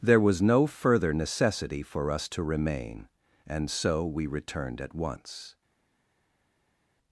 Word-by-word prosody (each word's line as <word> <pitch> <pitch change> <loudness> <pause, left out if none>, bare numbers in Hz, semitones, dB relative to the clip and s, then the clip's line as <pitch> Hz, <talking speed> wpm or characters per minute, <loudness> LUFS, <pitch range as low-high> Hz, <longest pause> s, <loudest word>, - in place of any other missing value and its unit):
There 115 0 +8
was 100 -4 +4
no 120 +7 +7
further 120 - +2
necessity 75 -2 -1
for 75 -1 -4
us 75 +2 -3
to - - -5
remain, 75 -4 -4 0.4
and 75 0 -4
so 80 +1 0
we 80 -2 -3
returned 70 -4 -6
at 70 - -10
once. 80 -5 -8
80 Hz, 125 wpm, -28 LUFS, 75-95 Hz, 0.4 s, There